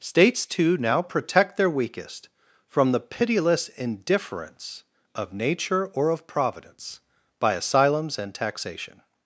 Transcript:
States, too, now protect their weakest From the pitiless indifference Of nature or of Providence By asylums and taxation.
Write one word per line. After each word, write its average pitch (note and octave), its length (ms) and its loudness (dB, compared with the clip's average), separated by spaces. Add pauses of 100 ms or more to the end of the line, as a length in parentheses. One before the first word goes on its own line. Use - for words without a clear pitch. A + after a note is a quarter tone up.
States, G#3+ 440 4
too, F3 300 2
now B2 260 2
protect F#3+ 540 2
their G3 120 2
weakest B2 580 -6 (400)
From C3+ 240 4
the B2 80 2
pitiless E3+ 680 0
indifference G#2+ 1120 -6 (300)
Of F#2+ 180 -6
nature E3+ 640 -2
or C#3+ 160 0
of E3 160 -4
Providence - 760 -6 (380)
By A2 140 2
asylums C#3+ 640 0
and G2+ 160 -8
taxation. - 680 -8 (220)